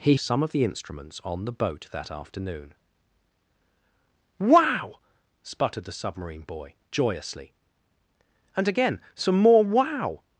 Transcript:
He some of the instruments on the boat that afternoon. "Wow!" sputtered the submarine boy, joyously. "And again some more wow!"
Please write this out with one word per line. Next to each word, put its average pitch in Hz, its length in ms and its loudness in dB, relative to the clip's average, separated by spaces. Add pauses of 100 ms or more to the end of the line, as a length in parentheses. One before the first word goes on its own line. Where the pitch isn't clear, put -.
He 143 140 6
some 135 280 0
of 156 100 -4
the 147 100 0
instruments 78 640 -6
on 90 220 -6
the 120 80 -6
boat 80 380 -4
that 76 200 -10
afternoon. 76 600 -10 (1600)
"Wow!" 247 580 4 (460)
sputtered - 440 -4
the 90 80 -10
submarine 85 480 -10
boy, 76 320 -12 (180)
joyously. 87 640 -4 (1040)
"And 190 100 0
again 196 320 0 (140)
some 185 260 2
more 226 240 8
wow!" 220 560 -2 (200)